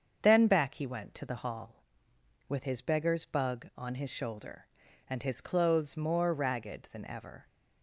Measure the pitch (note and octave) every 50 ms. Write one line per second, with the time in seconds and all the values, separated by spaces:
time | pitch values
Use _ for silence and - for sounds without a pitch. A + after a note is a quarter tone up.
0 | _ _ _ _ - G#3 A3 A3+ A3+ G#3 G3 E3 C#3 C3+ - - C#3+ B2 B2+ A2
1 | G2+ - - - D3 B2 B2+ A2+ - B2 A#2 A2+ G2+ G#2+ - _ _ _ _ _
2 | _ _ _ _ _ _ _ _ _ _ D3+ B2+ - C3 C3 - - - D#3 D#3
3 | D3+ E3+ E3 E3 - _ - D3 C3 B2+ B2 A#2+ - - _ - B2+ B2 B2+ B2+
4 | C#3+ C3+ - - C#3 A#2 A2 G#2 - - - - - _ _ _ _ - - _
5 | _ _ C3 B2 - C3 B2 - - - - F3 E3+ E3+ E3 D#3+ D3+ C#3+ - D#3
6 | D3+ D#3 E3+ F3 F3 F3 E3 C#3 C#3+ B2+ B2+ A#2+ A2 G#2 D2+ - - - - A2
7 | - - A#2 A2+ G2+ - - - - _ _ _ _ _ _ _